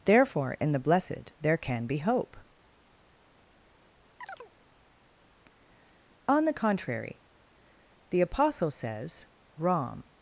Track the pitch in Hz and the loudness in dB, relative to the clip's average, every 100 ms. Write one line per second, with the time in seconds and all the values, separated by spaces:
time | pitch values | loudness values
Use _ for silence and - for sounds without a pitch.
0 | - 220 262 156 131 - 151 143 131 180 | 6 6 6 0 -4 -2 0 0 2 2
1 | - - - - 151 160 - 117 117 143 | 2 -10 -12 -4 0 0 -2 -4 -2 -2
2 | 170 247 - - - _ _ _ _ _ | 0 -2 -2 -12 -20 _ _ _ _ _
3 | _ _ _ _ _ _ _ _ _ _ | _ _ _ _ _ _ _ _ _ _
4 | _ _ 960 740 453 _ _ _ _ _ | _ _ -18 -18 -20 _ _ _ _ _
5 | _ _ _ _ - _ _ - _ _ | _ _ _ _ -20 _ _ -20 _ _
6 | _ _ - 294 311 302 220 190 - 113 | _ _ 2 4 4 0 0 0 -2 -6
7 | 110 - _ _ _ _ _ _ _ _ | -8 -14 _ _ _ _ _ _ _ _
8 | _ 175 175 - 302 294 160 - 117 107 | _ 0 0 2 0 2 -2 -2 -6 -8
9 | 156 - - _ _ - 170 175 120 104 | -6 -8 -8 _ _ -4 -2 0 -4 -10
10 | - _ | -16 _